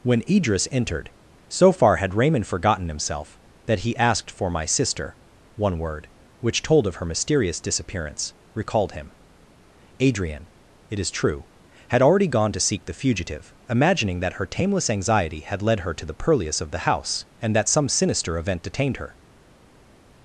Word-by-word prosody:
When 120 Hz, -3 st, +2 dB
Idris 190 Hz, +1 st, +3 dB
entered, 125 Hz, -4 st, -3 dB, 0.4 s
so 185 Hz, +1 st, +7 dB
far 185 Hz, -, +5 dB
had 95 Hz, 0 st, -2 dB
Raymond 130 Hz, -1 st, +3 dB
forgotten 105 Hz, -4 st, +1 dB
himself, 75 Hz, -2 st, -6 dB, 0.3 s
that -, -, +1 dB
he 120 Hz, +2 st, -2 dB
asked 120 Hz, -4 st, +2 dB
for 100 Hz, -, -4 dB
my 80 Hz, -2 st, -3 dB
sister; -, -, 0 dB, 0.4 s
one 100 Hz, -4 st, -1 dB
word, 80 Hz, -2 st, -8 dB, 0.3 s
which 115 Hz, -1 st, 0 dB
told 155 Hz, -7 st, +4 dB
of 90 Hz, -, -4 dB
her 90 Hz, -, -8 dB
mysterious 90 Hz, -, 0 dB
disappearance, 75 Hz, -1 st, -4 dB, 0.2 s
recalled -, -, -1 dB
him. -, -, -13 dB, 0.9 s
Adrian 95 Hz, -, 0 dB, 0.4 s
it -, -, -6 dB
is -, -, -2 dB
true -, -, -2 dB, 0.4 s
had 125 Hz, -, +3 dB
already 185 Hz, +10 st, +7 dB
gone 110 Hz, -, +1 dB
to 95 Hz, -, -6 dB
seek 95 Hz, +1 st, +1 dB
the -, -, -9 dB
fugitive, 110 Hz, -, -3 dB, 0.2 s
imagining 115 Hz, -, +2 dB
that 90 Hz, -1 st, -4 dB
her -, -, -3 dB
tameless 185 Hz, -4 st, 0 dB
anxiety 100 Hz, -7 st, 0 dB
had 100 Hz, +6 st, -7 dB
led 110 Hz, -1 st, +1 dB
her 85 Hz, -2 st, -5 dB
to -, -, -11 dB
the -, -, -10 dB
purlieus 80 Hz, 0 st, +1 dB
of 75 Hz, -, -8 dB
the -, -, -2 dB
House, -, -, -1 dB
and 110 Hz, -1 st, -2 dB
that 105 Hz, -1 st, +3 dB
some 150 Hz, -4 st, +4 dB
sinister 155 Hz, -, +1 dB
event 85 Hz, 0 st, -4 dB
detained 135 Hz, +1 st, -2 dB
her. -, -, -12 dB
105 Hz, 170 wpm, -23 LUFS, 90-130 Hz, 0.9 s, so